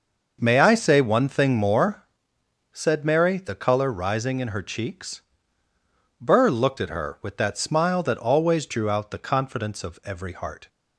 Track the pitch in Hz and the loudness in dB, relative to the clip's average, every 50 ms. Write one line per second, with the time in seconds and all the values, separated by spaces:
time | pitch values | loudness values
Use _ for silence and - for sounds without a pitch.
0 | _ _ _ _ _ _ _ - 120 117 120 135 156 202 233 226 - - 147 143 | _ _ _ _ _ _ _ -2 2 2 4 6 6 6 4 4 4 4 4 4
1 | 135 107 107 117 135 135 - - 139 135 127 113 104 101 104 123 165 208 202 - | 4 4 2 2 2 0 0 0 2 2 2 2 2 2 2 2 2 0 -2 -8
2 | _ _ _ _ _ _ _ _ _ _ _ _ _ _ _ - - 160 156 151 | _ _ _ _ _ _ _ _ _ _ _ _ _ _ _ -4 0 0 0 0
3 | 143 156 156 160 170 180 190 185 190 - 98 - - - 127 131 135 135 113 87 | 0 0 2 4 2 2 0 -4 -6 -10 -12 -4 0 2 2 2 0 -2 -4 -4
4 | - 98 107 113 110 131 131 131 127 117 101 104 90 - - - 110 147 - _ | -4 -2 -2 -2 -4 -4 -4 -4 -6 -6 -6 -8 -8 -8 -8 -6 -8 -8 -8 _
5 | - - - - _ _ _ _ _ _ _ _ _ _ _ _ _ _ _ _ | -16 -16 -16 -16 _ _ _ _ _ _ _ _ _ _ _ _ _ _ _ _
6 | _ _ _ _ 120 120 170 240 262 226 135 113 123 170 - - 101 82 82 85 | _ _ _ _ 2 4 4 4 4 2 2 2 0 0 0 -2 -8 -6 -4 -6
7 | 78 71 71 _ - 101 - - 113 104 - - - - 156 156 165 180 180 180 | -6 -8 -10 _ -12 -12 -4 -2 -4 -4 -2 -6 -6 -2 0 0 0 0 -2 -2
8 | 165 131 113 - 110 117 135 156 160 170 165 160 139 - - 117 107 104 104 104 | -2 -4 -4 -2 0 2 2 2 2 2 0 0 -2 -4 -4 -4 -2 0 -2 -2
9 | 107 _ - - - - 143 135 135 - - 123 113 104 104 - - 87 82 - | -4 _ -12 -12 -4 -2 -2 -2 -2 -4 -6 -6 -6 -6 -6 -8 -12 -12 -12 -12
10 | _ 101 95 85 95 92 87 - - 76 78 - - _ _ _ _ _ _ | _ -12 -10 -10 -10 -12 -10 -10 -10 -10 -10 -12 -20 _ _ _ _ _ _